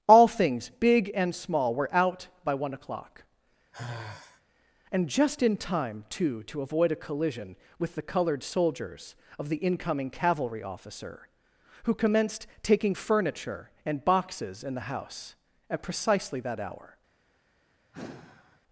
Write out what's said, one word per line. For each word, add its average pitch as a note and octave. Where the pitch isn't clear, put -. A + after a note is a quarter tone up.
All A3+
things, C#3
big A#3
and F3+
small, C3
were C#3
out F3+
by C#3+
one C#3
o'clock, -
and F#3
just C#4
in A3
time, A#2
too, B2
to D3
avoid D#3
a D3+
collision C3
with E3+
the -
colored E3
soldiers C#3
of D3
the D#3
incoming D#3
cavalry C3+
officer, G2
who A3+
commenced A3
taking G#3
furniture D#3+
and D3
boxes F3+
in C3+
the B2
house -
at -
precisely F#3
that A#2
hour. -